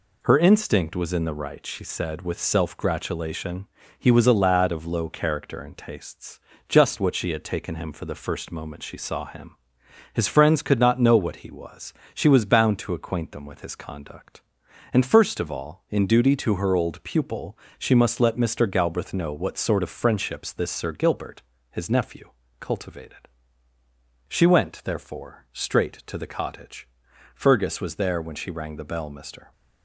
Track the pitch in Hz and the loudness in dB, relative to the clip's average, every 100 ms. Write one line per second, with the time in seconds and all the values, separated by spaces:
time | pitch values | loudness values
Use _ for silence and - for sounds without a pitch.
0 | _ _ - 139 175 214 - 95 80 90 | _ _ 2 4 6 6 4 0 0 -4
1 | 85 87 82 73 71 73 - - 92 - | -2 -2 -2 -4 -8 -10 -12 -12 -12 -6
2 | 82 78 87 85 - 104 87 - 95 82 | -6 -4 -6 -6 0 0 0 -2 -2 -2
3 | - 82 82 82 90 90 98 _ - _ | -4 -6 -6 -6 -8 -8 -10 _ -20 _
4 | 127 120 117 110 92 90 92 82 82 85 | 4 6 6 4 4 4 2 -2 -4 -4
5 | 82 - 85 76 - 73 71 - - 73 | -4 -4 -4 -4 -6 -12 -12 -16 -14 -14
6 | - - - - _ _ _ 151 139 - | -14 -18 -20 -20 _ _ _ 4 4 0
7 | 95 - 90 78 - 85 - 80 80 - | -2 -2 -6 -6 -6 -6 -6 -8 -8 -10
8 | 78 80 - 80 - 82 78 73 - - | -10 -8 -6 -6 -6 -10 -10 -12 -14 -12
9 | - 76 76 76 78 _ _ _ _ - | -8 -6 -8 -14 -18 _ _ _ _ -20
10 | - - - 151 151 156 - 117 123 127 | -6 -4 2 6 6 4 2 2 2 4
11 | 120 117 85 - - 71 - - - _ | 6 6 2 -8 -16 -14 -16 -16 -20 _
12 | - - 151 135 104 113 110 101 - 87 | -20 0 4 4 6 4 4 0 -4 -6
13 | - 90 80 76 71 73 80 - - 71 | -4 -6 -4 -10 -14 -14 -14 -12 -12 -14
14 | 71 - _ - _ _ _ - - 131 | -14 -18 _ -20 _ _ _ -20 0 0
15 | 127 220 214 - 80 69 69 - _ 104 | 6 6 6 -2 -6 -6 -10 -14 _ 0
16 | 95 113 123 139 - 95 98 92 85 - | 4 4 4 2 0 0 2 2 0 -4
17 | - 165 135 110 78 - - _ - 123 | -2 -2 -2 -8 -8 -14 -20 _ 2 4
18 | 120 - 117 113 117 - 110 95 85 85 | 4 4 2 2 -4 0 0 2 0 -2
19 | 82 95 80 76 92 - - 101 85 - | -4 -4 -4 -4 -6 -4 0 0 0 0
20 | 120 107 - 73 - - 87 - 82 78 | 0 0 -4 -8 -12 -6 -6 -4 -6 0
21 | 165 139 - - _ _ _ - 87 123 | 0 0 -8 -14 _ _ _ -10 -2 -2
22 | - - - _ _ _ - 113 - 82 | -2 -14 -20 _ _ _ -6 -6 -6 -16
23 | 64 - - _ _ _ _ _ _ _ | -18 -20 -20 _ _ _ _ _ _ _
24 | _ _ _ - 175 170 85 - - 82 | _ _ _ 2 6 6 2 -6 -6 -6
25 | - 73 69 - _ - - 123 85 - | -8 -12 -12 -18 _ -10 0 0 0 -6
26 | - 85 80 - 73 - - - - _ | -12 -10 -8 -6 -8 -8 -18 -20 -20 _
27 | _ _ - _ 139 120 92 - 87 80 | _ _ -20 _ 4 4 2 -4 -8 -2
28 | 95 87 80 76 - 82 78 76 73 82 | -2 -2 -4 -8 -8 -8 -8 -10 -8 -6
29 | 76 71 - - - _ _ _ | -6 -10 -14 -18 -20 _ _ _